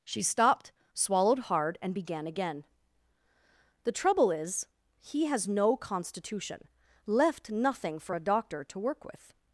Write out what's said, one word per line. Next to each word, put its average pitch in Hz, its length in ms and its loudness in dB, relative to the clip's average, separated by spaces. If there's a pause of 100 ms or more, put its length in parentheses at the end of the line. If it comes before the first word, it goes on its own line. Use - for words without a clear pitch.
She - 180 -6
stopped, - 500 2 (220)
swallowed 196 460 4
hard, 170 400 -2
and 185 160 -6
began 165 320 -6
again: 160 380 -6 (1200)
"The 240 80 0
trouble 359 400 4
is 160 380 -4 (320)
he 302 260 -2
has 247 220 -2
no 202 280 2
constitution - 920 -8 (400)
left 262 420 2
nothing 214 480 -2
for 175 180 -6
a 170 100 -6
doctor 170 420 -2
to - 140 -12
work 254 260 -4
with. - 280 -20 (200)